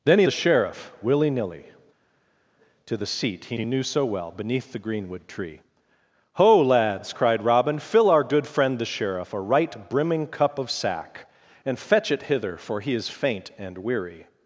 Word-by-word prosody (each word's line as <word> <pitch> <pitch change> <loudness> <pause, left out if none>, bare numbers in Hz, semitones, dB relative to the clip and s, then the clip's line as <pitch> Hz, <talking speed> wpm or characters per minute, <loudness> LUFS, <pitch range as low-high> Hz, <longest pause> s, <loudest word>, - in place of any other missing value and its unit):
Then - - +7
he - - +7
the - - +5
Sheriff, - - +1
willy 145 +7 +2
nilly, 115 -11 -5 1.2
to 115 - -4
the 105 -1 -7
seat 100 -5 -3
he 120 -2 -6
he 115 -1 -4
knew 130 +3 -1
so 130 +2 0
well 95 -9 -4
beneath 120 +7 -5
the 120 - -8
greenwood 100 -4 -8
tree. - - -11 0.7
"Ho, 215 +5 +8
lads!" 110 -7 +2
cried 115 -4 +1
Robin, 125 +6 +3
"fill 215 +9 +4
our 155 -4 +6
good 145 +1 0
friend 140 -3 0
the 115 - -2
Sheriff 95 -4 -5
a - - -4
right 120 +1 0
brimming 155 0 0
cup 145 -1 0
of 130 - -6
sack - - -5 0.4
and 130 -2 -4
fetch 210 -5 +2
it 145 - -2
hither, 130 - -2
for 85 - -6
he 135 +5 -3
is 110 -5 -3
faint - - -4
and 95 -2 -12
weary." 90 -6 -6
125 Hz, 185 wpm, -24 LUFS, 105-145 Hz, 1.2 s, Ho